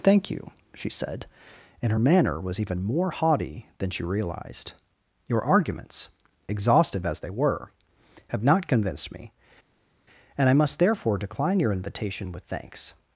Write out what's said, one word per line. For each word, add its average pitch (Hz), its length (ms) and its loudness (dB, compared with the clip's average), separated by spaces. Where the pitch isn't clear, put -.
"Thank 196 260 6
you," - 220 -8
she - 160 -8
said, - 380 -4
and 107 100 0
her 95 80 2
manner 117 420 4
was 92 200 -4
even 95 240 -2
more 160 280 -2
haughty 113 680 -2
than 92 120 -4
she 92 140 -6
realized. 87 720 -6
"Your 113 160 0
arguments, - 680 0
exhaustive 107 580 4
as 78 140 -2
they - 100 -8
were, 110 420 -2
have 101 140 -2
not 175 240 4
convinced 101 440 0
me, - 200 -14
and 131 120 4
I 131 40 6
must 147 260 4
therefore 175 380 2
decline 147 420 -2
your 117 120 2
invitation 95 600 -6
with 82 120 -12
thanks. - 500 -8